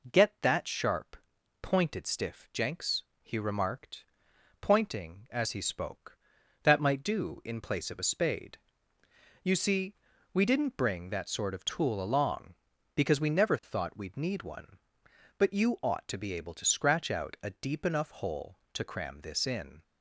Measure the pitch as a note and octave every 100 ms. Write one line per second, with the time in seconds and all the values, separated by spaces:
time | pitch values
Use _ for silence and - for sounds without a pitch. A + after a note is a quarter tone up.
0 | B2 F3 G#3 _ B2+ C3 - - A2+ F2
1 | - - _ _ _ _ - F#3 E3+ F#3
2 | - - F2+ - - - A#2 E3+ - -
3 | _ _ - A2+ G#2 G#2 F#2+ C3 - -
4 | _ _ _ _ _ _ - G#3 G#3+ G#2+
5 | E2 F#2 A2 A#2+ A#2 G2+ - - E2 -
6 | - _ _ _ _ _ D3+ D3 C#3+ C#3
7 | C#3 A3 F#2+ - - A2+ - G2 - -
8 | E2 - E3 G#2 - - _ _ _ _
9 | _ _ - _ F3+ F#3+ - F#3+ F#3+ _
10 | _ _ _ F3+ G3 C4+ D4 - B2 F2+
11 | F2+ G2 - - G2+ F#2 - - D3 G#2
12 | F#2+ C3+ C3+ D2 - - _ _ _ -
13 | C#3+ C#3+ D3+ D#3+ G#3+ D#3 - G#2+ F2 -
14 | F#2+ C3+ E3 G3 F2 C2+ - - _ _
15 | _ _ - _ G3 G3 A3+ A#3 B2 E2+
16 | - G2+ G2+ F2 E2 D#2+ - - C#3+ D#3+
17 | - F2+ D2+ - G#2 - C3+ D#3 F3+ D#3
18 | D#3 - G2 D2 D2 - _ - - -
19 | D2 C#2+ D#2 D2+ C3 A#2+ C#2 D2 _ _